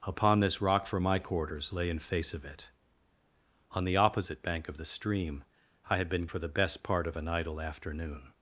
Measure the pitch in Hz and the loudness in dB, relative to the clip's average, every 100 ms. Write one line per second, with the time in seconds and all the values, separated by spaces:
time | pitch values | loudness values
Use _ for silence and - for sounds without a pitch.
0 | - 87 107 104 98 - 98 98 - 98 | -6 4 6 6 4 4 4 2 2 0
1 | 92 95 - 90 76 76 - 92 87 82 | 2 2 2 -2 -2 -4 -4 -2 0 -2
2 | - 90 82 80 71 - - _ _ _ | -2 -2 -2 -6 -10 -14 -18 _ _ _
3 | _ _ _ _ _ _ _ 95 90 92 | _ _ _ _ _ _ _ -2 2 6
4 | 107 107 92 78 - 82 82 73 80 - | 6 4 -4 -6 -4 -4 -6 -8 -8 -4
5 | 104 101 82 71 - _ _ _ - 92 | -2 0 -2 -6 -12 _ _ _ -2 0
6 | 87 87 85 90 80 95 92 - - 90 | 2 0 -2 -4 -2 0 0 0 0 0
7 | 82 80 80 85 85 78 80 78 87 76 | 0 -4 -2 -2 -2 -4 -6 -6 -8 -6
8 | 82 67 67 _ | -6 -8 -14 _